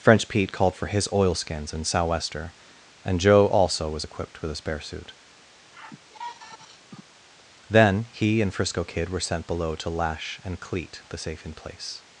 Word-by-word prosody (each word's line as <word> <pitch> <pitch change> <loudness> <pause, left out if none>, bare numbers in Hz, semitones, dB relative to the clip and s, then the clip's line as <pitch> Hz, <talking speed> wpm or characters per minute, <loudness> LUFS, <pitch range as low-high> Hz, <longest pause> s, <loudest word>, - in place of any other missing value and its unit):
French 110 -2 +7
Pete 95 -4 0
called 95 -2 +1
for - - -6
his 100 -1 0
oilskins 85 -6 0
and 80 0 -7
sou'wester, 85 -1 -1 0.5
and 95 -2 -1
Joe 100 +2 +8
also 90 -6 +2
was 75 -1 -5
equipped - - -10
with - - -5
a - - -7
spare - - -6
suit. - - -12 2.6
Then 110 -1 +6
he 110 -1 +2
and 95 -3 -2
'Frisco 95 -3 -2
Kid 85 0 -5
were 90 0 -4
sent 85 -1 -3
below 80 -2 -3
to 85 - -6
lash 85 -2 -4
and 90 -2 -8
cleat - - -8
the - - -10
safe 80 -1 -9
in 80 - -12
place. 80 - -11
90 Hz, 160 wpm, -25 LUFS, 80-100 Hz, 2.6 s, Joe